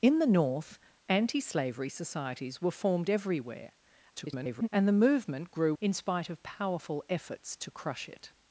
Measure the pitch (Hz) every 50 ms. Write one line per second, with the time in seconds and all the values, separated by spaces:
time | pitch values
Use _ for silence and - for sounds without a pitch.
0 | - 254 302 320 330 262 196 175 151 127 131 147 156 - - - _ _ _ _
1 | _ - 190 196 226 233 - 285 - - - 160 131 131 113 127 135 135 - -
2 | 170 - - 165 139 131 127 - 139 127 123 - 175 180 165 - - 202 180 175
3 | 170 190 208 208 196 190 180 147 113 123 113 - - - _ _ _ _ _ _
4 | _ - _ - - 147 143 127 131 127 117 117 233 220 - 202 196 202 202 202
5 | 220 262 294 269 214 - 139 135 165 180 - 160 165 156 156 - 208 202 190 -
6 | - 196 180 175 160 - 170 - - - - - 202 190 180 160 - - 156 147
7 | - - 185 165 - - 110 - - - - _ - 135 _ - - 156 127 -
8 | - - - - - - _ _ _ _